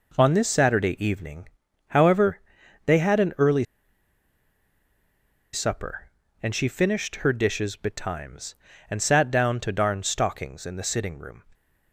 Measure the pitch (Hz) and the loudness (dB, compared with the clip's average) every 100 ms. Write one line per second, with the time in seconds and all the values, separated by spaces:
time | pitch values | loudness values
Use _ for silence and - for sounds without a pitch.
0 | _ - 131 180 226 - 131 113 95 - | _ 2 4 4 2 2 4 4 0 0
1 | 104 95 80 76 95 _ _ _ _ 143 | -2 -2 -8 -14 -18 _ _ _ _ 4
2 | 165 185 202 - _ _ - _ - 160 | 6 6 2 0 _ _ -20 _ 2 2
3 | 180 208 185 - 143 143 120 _ _ _ | 4 2 2 4 2 4 -2 _ _ _
4 | _ _ _ _ _ _ _ _ _ _ | _ _ _ _ _ _ _ _ _ _
5 | _ _ _ _ _ - 113 - - - | _ _ _ _ _ -4 -4 -4 -10 -12
6 | - _ _ _ 117 - 135 - 185 208 | -18 _ _ _ -6 -2 -4 0 0 0
7 | - - 143 117 110 - 104 - 104 - | -6 -2 -2 0 -2 0 -6 -4 -8 -6
8 | 95 80 69 71 - - _ - - 107 | -8 -8 -12 -16 -18 -18 _ -20 -10 -6
9 | - 147 131 127 123 120 113 98 104 98 | 2 2 4 2 0 -2 -4 0 0 0
10 | - - 110 - 69 65 87 92 - 120 | -6 -2 -4 -4 -12 -12 -12 -8 -6 -4
11 | 98 73 73 58 _ _ _ _ _ | -6 -10 -16 -20 _ _ _ _ _